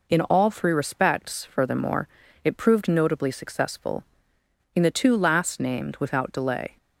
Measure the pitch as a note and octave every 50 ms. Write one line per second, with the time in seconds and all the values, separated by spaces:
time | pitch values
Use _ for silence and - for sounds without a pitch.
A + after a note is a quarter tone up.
0 | _ _ E3+ D#3+ D3+ - E3+ F#3 G3+ A3 - - - F3 E3 D3+ C#3 - - _
1 | F#3+ E3+ D3 - - - - - - - - - C3 B2+ B2 B2+ - - - -
2 | - _ _ _ - - _ _ _ D#3 - - - A#3 A3+ G#3+ - - E3+ E3
3 | D#3 D#3+ D#3+ - C#3+ C3+ C3 - - - - - C#3 - - - _ - - -
4 | - _ _ _ _ _ _ _ _ _ _ _ _ _ _ F3+ E3+ E3 - -
5 | - C4 A#3+ G#3+ F3+ E3 D#3 E3+ F3+ - - - C3 B2+ B2+ - C#3 C#3+ C#3 -
6 | C#3+ C3+ - C3+ B2+ - - C#3 C3 C3 B2 - - - _ _ _ _ _ _